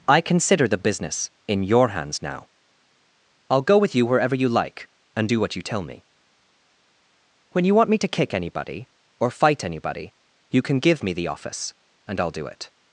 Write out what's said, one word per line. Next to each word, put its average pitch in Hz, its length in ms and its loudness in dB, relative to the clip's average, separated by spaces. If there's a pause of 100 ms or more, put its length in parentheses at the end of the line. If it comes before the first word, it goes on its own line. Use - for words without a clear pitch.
I 147 120 6
consider 170 480 2
the 101 120 0
business 92 500 -4 (180)
in 98 160 -2
your 117 260 4
hands 76 320 -8
now. 71 260 -10 (1000)
I'll 135 120 2
go 196 160 4
with 202 160 2
you 120 120 4
wherever 123 280 2
you 131 160 0
like, 110 380 -2 (280)
and 110 140 0
do 113 120 0
what 98 160 -2
you 90 60 -8
tell 101 220 -6
me. 64 220 -14 (1500)
When 180 140 0
you 196 100 4
want 220 140 4
me 214 80 4
to 202 100 -2
kick - 260 -2
anybody, 85 540 -6 (320)
or 120 100 2
fight 156 340 2
anybody, 80 500 -8 (360)
you 127 120 2
can 135 180 -2
give 165 240 2
me 95 100 -2
the 85 140 -4
office - 460 -10 (340)
and 98 120 -6
I'll 85 120 -2
do 73 160 -10
it. - 240 -16 (220)